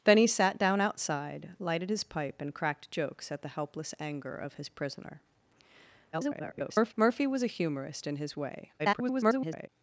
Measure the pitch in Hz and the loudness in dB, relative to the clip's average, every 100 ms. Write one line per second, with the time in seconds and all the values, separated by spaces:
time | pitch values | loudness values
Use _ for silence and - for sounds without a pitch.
0 | - 214 226 - 190 - 190 196 202 - | 8 8 8 6 2 4 2 4 0 -2
1 | - 147 147 147 160 180 180 165 185 214 | -2 -2 -4 -8 -12 -6 -2 0 0 -4
2 | - 160 143 - 147 - 156 147 - - | -2 -4 -6 -6 -8 -2 -2 -2 -6 -4
3 | 143 - - 147 147 156 143 156 156 - | -4 -6 -10 -8 -8 -6 -6 -8 -10 -8
4 | 151 147 131 - 143 - 143 - 143 - | -6 -6 -8 -8 -10 -10 -14 -6 -6 -6
5 | 139 151 _ _ _ _ _ - - - | -14 -16 _ _ _ _ _ -20 -20 -20
6 | _ - 269 - - - 143 - 226 - | _ -4 -2 -4 -8 -6 -2 2 2 4
7 | 226 240 277 262 240 - 165 139 135 143 | 4 4 0 2 -2 0 0 0 -6 -8
8 | 151 147 147 - 143 - - _ 202 202 | -6 -4 -6 -4 -6 -8 -16 _ 2 2
9 | 247 262 220 262 160 156 - _ | 0 4 4 4 -2 -6 -12 _